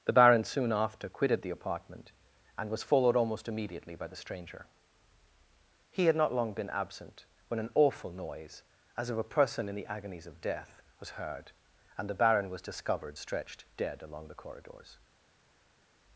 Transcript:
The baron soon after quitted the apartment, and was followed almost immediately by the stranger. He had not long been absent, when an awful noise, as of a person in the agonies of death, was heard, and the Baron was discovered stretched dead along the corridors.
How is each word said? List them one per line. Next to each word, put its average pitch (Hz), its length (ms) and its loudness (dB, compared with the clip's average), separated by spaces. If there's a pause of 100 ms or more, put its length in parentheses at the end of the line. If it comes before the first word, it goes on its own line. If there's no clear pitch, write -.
The 117 80 2
baron 120 300 10
soon 120 300 0
after 107 340 -2
quitted 120 360 0
the 90 100 -4
apartment, 85 580 -8 (460)
and 104 140 -4
was 110 100 -2
followed 127 340 4
almost 113 320 0
immediately 107 460 -6
by 82 140 -8
the 90 80 -12
stranger. 92 500 -10 (1300)
He 185 140 2
had 160 100 6
not 156 180 2
long 117 200 0
been 104 180 -6
absent, - 560 -8 (220)
when 113 100 -2
an 110 160 -6
awful 139 360 4
noise, 80 520 -10 (340)
as 120 140 -4
of 113 80 -2
a - 140 -6
person 123 360 2
in 101 60 -6
the 104 100 -8
agonies 95 400 -8
of 78 160 -16
death, - 400 -6 (180)
was - 180 -12
heard, 76 340 -8 (480)
and 101 100 -6
the 101 60 -4
Baron 107 340 4
was 92 140 -8
discovered 82 560 -4
stretched - 480 -8 (100)
dead 78 260 -6
along 78 280 -12
the - 100 -16
corridors. - 600 -16 (1160)